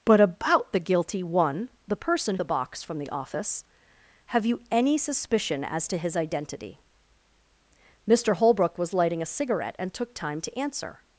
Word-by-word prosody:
"But 220 -2 +9
about 200 -5 +4
the 195 - +2
guilty 180 +2 0
one 175 - +1 0.2
the 210 - 0
person 300 - 0
the 180 -1 -2
box 125 -4 -3
from 165 -3 -7
the 145 -2 -7
office 145 +9 -4 0.6
have 235 -3 +1
you 235 0 0
any 255 +6 +4
suspicion 225 - 0
as 160 +1 -3
to 185 - -2
his 170 0 -3
identity?" 155 -2 -5 1.2
Mister 230 -1 +5
Holbrook 195 -4 +4
was 175 +2 -3
lighting 170 -2 +2
a 165 - -4
cigarette 285 +2 -2
and 185 0 -5
took 240 0 -6
time 150 0 -5
to 245 - -6
answer. 285 0 -5
185 Hz, 165 wpm, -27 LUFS, 165-230 Hz, 1.2 s, But